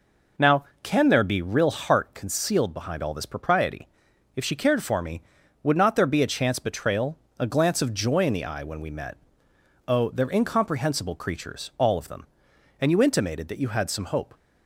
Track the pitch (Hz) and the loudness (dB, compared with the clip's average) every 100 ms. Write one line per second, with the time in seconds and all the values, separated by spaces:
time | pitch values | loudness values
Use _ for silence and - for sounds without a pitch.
0 | _ _ _ - 143 143 - _ - 240 | _ _ _ 2 4 4 0 _ -2 2
1 | 294 139 95 98 87 120 160 - - 123 | 6 6 4 0 0 2 2 0 2 2
2 | - - 98 - - 196 107 82 92 78 | 2 -10 -8 -6 0 0 0 -4 -8 -6
3 | 76 76 - - - 180 98 - - _ | -6 -6 -8 -6 0 2 2 -4 -18 _
4 | _ _ _ - - 139 277 285 - 101 | _ _ _ -8 -6 0 0 0 0 -2
5 | 85 85 _ _ _ _ 143 156 208 220 | -2 -10 _ _ _ _ 0 4 4 4
6 | 160 151 127 - 127 127 113 - 113 101 | 2 2 0 0 0 0 -6 -2 -2 0
7 | 131 160 _ - 123 131 165 170 131 101 | -2 -6 _ -6 -2 2 2 2 -2 -2
8 | 110 160 175 95 76 73 71 78 78 76 | 0 2 2 0 -4 -8 -8 -8 -8 -8
9 | 67 - _ _ _ _ _ _ - 123 | -10 -12 _ _ _ _ _ _ 0 0
10 | 117 117 131 202 233 226 220 143 151 143 | 0 -2 0 0 0 0 0 -2 -2 -2
11 | 90 80 - 82 - - - - 120 92 | -6 -6 -6 -6 -10 -12 -14 0 0 0
12 | - - - _ _ _ _ _ 139 175 | -4 -14 -16 _ _ _ _ _ 2 4
13 | 277 170 92 78 82 104 131 110 92 - | 4 2 -2 -4 -8 -6 -2 -2 -2 -4
14 | 95 143 - - _ _ | -4 -4 -4 -16 _ _